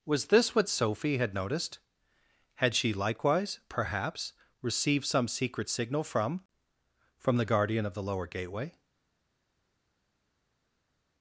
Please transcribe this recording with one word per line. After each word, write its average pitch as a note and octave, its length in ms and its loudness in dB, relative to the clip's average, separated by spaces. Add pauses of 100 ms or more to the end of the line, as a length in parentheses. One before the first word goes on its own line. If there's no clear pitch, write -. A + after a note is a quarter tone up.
Was D3 240 0
this A3+ 280 6
what G#3+ 120 4
Sophie B2 520 0
had A2 160 0
noticed? G#2 420 -4 (760)
Had B2 180 2
she - 180 0
likewise, B2+ 680 0 (100)
perhaps, G#2+ 640 -4 (300)
received C3+ 420 0
some B2 220 0
secret - 420 -4
signal B2+ 340 -4
from C3 380 -2 (800)
from B2 180 2
the A#2 80 2
guardian G#2+ 420 2
of G2+ 100 -6
the G#2 80 -6
lower F#2+ 220 -2
gateway? F#2+ 540 -8 (2500)